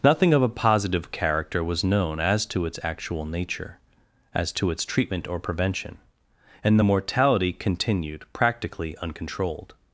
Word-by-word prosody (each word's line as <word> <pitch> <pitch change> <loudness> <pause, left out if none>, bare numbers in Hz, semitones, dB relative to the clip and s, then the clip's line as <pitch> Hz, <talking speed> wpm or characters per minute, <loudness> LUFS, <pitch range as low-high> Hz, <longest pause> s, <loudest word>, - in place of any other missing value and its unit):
Nothing 155 +4 +7
of 145 - +6
a 125 - +4
positive 105 -6 +1
character 85 - -1
was 85 0 -1
known 95 -5 +1
as 105 +6 +2
to 90 -4 -2
its 80 - -6
actual 80 0 -4
nature, 85 +3 -6 0.5
as - - -1
to - - 0
its - - -2
treatment 90 -3 -1
or 90 0 -4
prevention, 90 +2 -3 0.6
and 110 +1 +6
the - - +6
mortality 100 0 +3
continued 85 -5 -2
practically 115 -9 -1
uncontrolled. 80 -3 -6
95 Hz, 145 wpm, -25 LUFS, 85-110 Hz, 0.6 s, Nothing